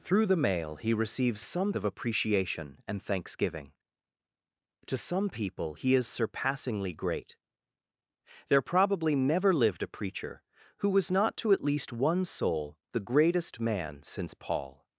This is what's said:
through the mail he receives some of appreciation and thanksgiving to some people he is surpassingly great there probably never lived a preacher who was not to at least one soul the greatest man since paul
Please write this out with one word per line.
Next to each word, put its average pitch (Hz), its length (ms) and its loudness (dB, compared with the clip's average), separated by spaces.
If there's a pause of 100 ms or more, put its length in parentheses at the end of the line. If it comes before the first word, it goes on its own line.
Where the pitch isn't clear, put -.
through 214 240 4
the 185 100 4
mail 87 420 0
he 113 180 2
receives 110 500 0
some 196 340 -2
of 98 100 -2
appreciation 98 1000 -2
and 104 160 -6
thanksgiving 85 720 -4 (1120)
to 135 100 -2
some 196 320 -2
people 92 460 -4
he 127 240 2
is 127 100 2
surpassingly 110 880 -4
great 80 440 -4 (1120)
there 139 120 6
probably 175 540 2
never 165 380 2
lived 117 300 2
a 90 40 -2
preacher - 560 -8 (360)
who 202 100 2
was 190 200 2
not 190 280 2
to 214 160 2
at 147 100 2
least 143 300 -2
one 160 320 2
soul 82 520 -2 (140)
the 113 80 0
greatest 151 600 2
man 85 440 -2
since - 300 -6
paul 69 520 -6 (140)